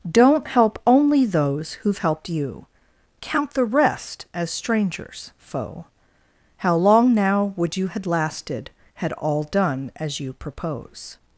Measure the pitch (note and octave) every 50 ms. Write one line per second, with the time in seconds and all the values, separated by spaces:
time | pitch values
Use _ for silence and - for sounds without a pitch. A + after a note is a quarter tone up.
0 | - E3+ D#3 A3+ B3 C4 D4+ D4+ D4+ - - B3+ A3+ G#3+ - - _ A#3 B3 C#4
1 | D4 D4 D4 C#4+ C4 G#3+ F3 D#3 C#3+ C#3 C#3 D3+ D#3+ - - - - G3+ G3 -
2 | - E3 D#3 - - - E3+ D#3 C#3+ C3 E2+ B1+ - _ _ _ _ _ _ _
3 | _ _ _ _ - - - D#4 D4 - - C#4 B3 G#3+ A3+ C#4+ D4 C3+ - -
4 | - - - - - _ - F3 F3 E3 - - - - A3+ G#3+ G#3 F3+ - -
5 | - - - - - - _ _ _ - - C#3 A2 - - - E3 _ _ _
6 | _ _ _ _ _ _ _ _ _ _ _ _ - F#3 E3+ E3 F3+ G3+ G#3+ A3+
7 | A#3+ B3+ A#3+ G#3+ G3 F#3+ G3 G3+ G3+ G3+ G3 F#3 E3+ E3+ - F#3 F#3+ F#3 - G#3+
8 | F#3 F3 E3+ E3 D#3 D#3 - - - - C#3 A2 C#3+ - _ _ - _ _ -
9 | F3+ D#3+ - - - D#3 D3 D3+ D3+ - - G3 G3 D#3+ C3+ C3 C#3 B2+ _ -
10 | D#3+ D3+ C#3+ - C#3+ C3 C3 _ - D3 - - - E3 C#3+ A#2 - - - -
11 | - - - _ _ _ _